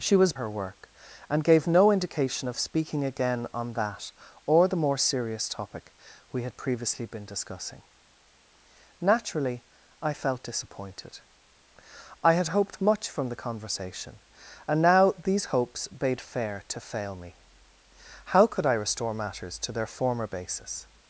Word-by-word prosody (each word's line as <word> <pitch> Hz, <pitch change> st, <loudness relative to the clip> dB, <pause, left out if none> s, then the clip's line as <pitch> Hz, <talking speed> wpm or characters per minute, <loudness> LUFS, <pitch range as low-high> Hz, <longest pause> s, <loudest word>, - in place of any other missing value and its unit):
She 200 Hz, -, +4 dB
was 190 Hz, -3 st, +6 dB
her 125 Hz, -5 st, -6 dB
work, 100 Hz, -2 st, -8 dB, 0.4 s
and 150 Hz, +1 st, 0 dB
gave 160 Hz, -1 st, +6 dB
no 185 Hz, +5 st, +7 dB
indication 150 Hz, -10 st, 0 dB
of 125 Hz, -1 st, -5 dB
speaking 155 Hz, -2 st, -1 dB
again 125 Hz, -3 st, -2 dB
on 120 Hz, 0 st, -5 dB
that 105 Hz, -3 st, -5 dB, 0.3 s
or 165 Hz, +5 st, +7 dB
the 185 Hz, -3 st, -1 dB
more 140 Hz, -2 st, +1 dB
serious 115 Hz, -7 st, +1 dB
topic -, -, -9 dB, 0.4 s
we 125 Hz, -2 st, -4 dB
had 125 Hz, -, -8 dB
previously 120 Hz, -3 st, -2 dB
been 110 Hz, -2 st, -11 dB
discussing. 100 Hz, -1 st, -7 dB, 1.2 s
Naturally 155 Hz, -, +1 dB, 0.4 s
I 155 Hz, -1 st, -1 dB
felt 130 Hz, -3 st, -3 dB
disappointed. 100 Hz, -4 st, -8 dB, 1.0 s
I 165 Hz, 0 st, +7 dB
had 175 Hz, 0 st, +1 dB
hoped 200 Hz, +3 st, 0 dB
much 210 Hz, +2 st, +2 dB
from 140 Hz, -3 st, -3 dB
the 120 Hz, -, -9 dB
conversation, 105 Hz, -6 st, -6 dB, 0.5 s
and 150 Hz, +1 st, +2 dB
now 185 Hz, +4 st, +7 dB
these 190 Hz, +4 st, 0 dB
hopes 125 Hz, -2 st, -1 dB
bade 130 Hz, -3 st, -2 dB
fair 105 Hz, -5 st, -5 dB
to -, -, -4 dB
fail 100 Hz, -2 st, -7 dB
me. 90 Hz, 0 st, -16 dB, 0.9 s
How 195 Hz, +4 st, +8 dB
could -, -, -3 dB
I 115 Hz, -4 st, +3 dB
restore 115 Hz, +2 st, -1 dB
matters 100 Hz, -4 st, -7 dB
to -, -, -3 dB
their 110 Hz, -1 st, -3 dB
former 120 Hz, -4 st, -2 dB
basis? 90 Hz, -2 st, -6 dB
125 Hz, 150 wpm, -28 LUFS, 110-165 Hz, 1.2 s, How